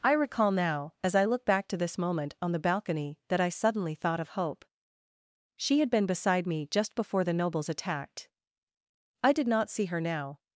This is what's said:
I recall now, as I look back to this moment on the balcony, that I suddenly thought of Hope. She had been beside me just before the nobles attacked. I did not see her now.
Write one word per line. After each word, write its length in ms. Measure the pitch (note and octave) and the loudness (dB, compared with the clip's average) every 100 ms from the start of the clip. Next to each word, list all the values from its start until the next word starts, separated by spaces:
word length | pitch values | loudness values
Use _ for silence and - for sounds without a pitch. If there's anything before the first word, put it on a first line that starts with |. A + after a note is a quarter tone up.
I 100 | C4 | 4
recall 380 | D4+ D4 - G#3 | 4 2 2 2
now, 420 | F#3+ F3 D3 D3 _ | 2 0 -2 -6 _
as 100 | F#3 | 0
I 120 | G3 | 2
look 200 | G3+ B3 | 2 2
back 220 | - G3 - | 2 0 0
to 100 | F3 | -4
this 200 | F3 - | -2 -2
moment 360 | F3 E3+ D3 - | -2 0 -4 -4
on 100 | F3 | -4
the 80 | E3+ | 0
balcony, 600 | F3 F#3+ - D#3 D3 C#3+ _ | 0 0 0 -4 -4 -10 _
that 100 | F#3 | 0
I 100 | F3+ | 0
suddenly 440 | - A3 G#3+ E3+ | 2 0 0 -4
thought 260 | D#3 F3 E3 | -4 -4 -2
of 100 | D#3+ | -4
Hope. 360 | - E3 - - _ _ _ _ _ _ _ _ | -4 -4 -6 -16 _ _ _ _ _ _ _ _
She 240 | _ - C#4+ | _ 0 2
had 120 | C#4+ | 4
been 160 | A3+ G3 | 2 2
beside 400 | F3+ G3+ F#3 F3 | 0 2 0 0
me 200 | D#3 C#3+ | -4 -2
just 260 | G3+ G#3+ | -2 -2
before 280 | - G#3+ F#3+ | -4 -2 0
the 100 | F3 | 2
nobles 360 | E3+ F3 D#3+ D3+ | 0 0 -2 -4
attacked. 580 | D#3 G3 D3+ C#3+ - - _ _ _ _ _ _ _ _ _ | -6 -6 -6 -8 -16 -18 _ _ _ _ _ _ _ _ _
I 80 | C4 | 2
did 160 | D4 A#3 | 2 2
not 220 | A3 G#3 | 0 0
see 160 | - | -2
her 160 | F#3+ E3+ | -2 -2
now. 380 | E3 D#3+ C#3 C#3+ _ | -2 -4 -8 -12 _